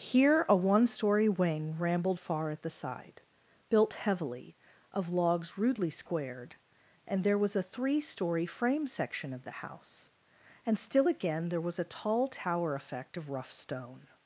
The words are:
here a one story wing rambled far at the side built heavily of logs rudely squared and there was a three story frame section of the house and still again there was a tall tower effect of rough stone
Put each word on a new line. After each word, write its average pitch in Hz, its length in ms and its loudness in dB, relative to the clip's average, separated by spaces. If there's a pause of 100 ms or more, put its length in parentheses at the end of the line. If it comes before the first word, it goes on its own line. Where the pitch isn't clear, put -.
here 285 480 4
a 208 60 8
one 196 320 6
story 214 420 2
wing 160 480 0
rambled 175 420 0
far 156 340 -2
at 151 120 -8
the 165 60 -6
side - 520 -10 (480)
built 214 260 4
heavily 160 600 -4 (380)
of 175 160 -2
logs 175 480 2
rudely 208 340 0
squared 131 640 -6 (500)
and 190 200 -2
there 202 120 4
was 202 200 2
a 190 40 4
three 269 380 -2
story 170 480 -2
frame 269 400 0
section 139 460 -6
of 127 100 -10
the 120 160 -12
house - 500 -14 (560)
and 220 140 0
still 269 300 4
again 170 420 0
there 170 140 0
was 175 160 -4
a 175 40 -2
tall 226 460 -2
tower 170 460 -2
effect 135 420 -8
of 147 140 -8
rough 131 200 -6
stone 131 560 -10 (180)